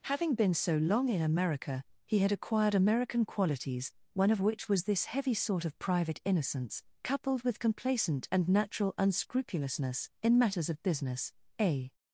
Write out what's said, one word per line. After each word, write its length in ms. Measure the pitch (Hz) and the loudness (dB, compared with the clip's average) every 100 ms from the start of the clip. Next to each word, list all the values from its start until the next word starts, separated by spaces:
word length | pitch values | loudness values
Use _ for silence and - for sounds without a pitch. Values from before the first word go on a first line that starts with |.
Having 320 | - 277 339 | -4 -2 0
been 180 | 233 196 | 2 2
so 240 | 175 - 156 | 2 0 2
long 320 | 160 220 262 | 2 2 2
in 120 | 190 | 0
America, 640 | 156 160 180 143 - 135 - - | 2 2 0 -2 -4 -6 -8 -20
he 140 | _ 214 | _ 2
had 120 | 196 | 2
acquired 420 | 196 - 220 214 | 0 -2 0 2
American 500 | 202 190 226 247 240 | 4 4 2 0 -2
qualities, 720 | 220 - 180 139 139 123 127 - - | -2 0 0 0 -4 -6 -8 -14 -8
one 180 | 190 196 | 0 2
of 100 | 214 | 2
which 260 | 196 220 - | 0 -2 -2
was 160 | 196 | 0
this 220 | - 202 | 0 -2
heavy 300 | - 262 269 | -2 -4 -2
sort 280 | 220 - 185 | -2 0 -2
of 140 | 160 - | -2 -4
private 420 | - 175 160 156 | -2 0 0 -2
innocence, 580 | - 180 139 131 123 - - - | 0 0 0 -4 -6 -8 -14 -12
coupled 400 | - 277 269 262 | -6 -4 -2 0
with 160 | 247 - | -2 0
complacent 680 | 226 - 254 254 - 139 - | -2 0 -2 0 0 -2 0
and 180 | 185 170 | 0 4
natural 460 | 196 208 - 196 - | 2 2 -2 -2 2
unscrupulousness 1120 | 196 185 - 254 254 160 139 - 131 127 - _ | 0 0 -2 -4 -2 -4 -2 -2 -4 -4 -10 _
in 160 | 233 240 | 2 4
"matters 320 | 226 190 156 | 4 0 -2
of 120 | 156 | -2
business." 520 | 190 151 131 123 - - - - | -2 -2 -2 -4 -8 -14 -20 -2
A 320 | 202 139 131 _ _ | 0 0 -4 _ _